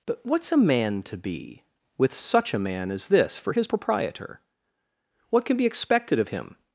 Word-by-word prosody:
But 470 - -6
what's 330 +6 -1
a 325 - +3
man 115 - +3
to 105 - -11
be, 85 -9 -10 0.3
with 130 0 +2
such 235 0 +1
a 110 - 0
man 95 -1 -4
as 95 -1 -6
this 200 - +4
for - - -4
his 235 -2 0
Proprietor? 220 -1 -3 0.9
What 240 +1 +3
can 270 - +2
be 255 -2 +2
expected 235 +1 +1
of - - +1
him? - - -9
210 Hz, 185 wpm, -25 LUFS, -, 0.9 s, this